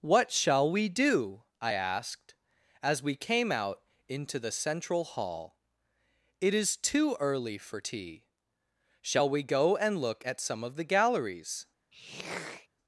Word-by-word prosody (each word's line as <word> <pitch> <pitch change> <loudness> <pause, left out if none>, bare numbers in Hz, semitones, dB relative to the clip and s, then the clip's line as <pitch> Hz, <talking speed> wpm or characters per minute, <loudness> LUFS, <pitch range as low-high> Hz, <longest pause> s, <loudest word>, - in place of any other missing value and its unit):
"What - - +5
shall 140 +3 +4
we 210 +3 +2
do?" 175 - +2 0.2
I 115 - 0
asked, 95 -1 -4 0.5
as 145 -1 +1
we 145 -1 -2
came 230 +6 +1
out 100 - -2 0.2
into 140 +1 -5
the 115 -3 -5
central 170 - -1
hall. 80 - -8 0.8
"It 195 +2 +3
is 210 -3 +3
too 290 -3 +2
early 130 -7 -1
for - - -11
tea. 85 -3 -9 0.7
Shall 145 - +3
we 145 +1 0
go 140 +8 +3
and 210 -6 +1
look 110 -2 -3
at 125 +1 -4
some 115 - -3
of 120 +2 -8
the 165 +3 -5
galleries?" 195 - +1
145 Hz, 140 wpm, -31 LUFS, 115-195 Hz, 0.8 s, What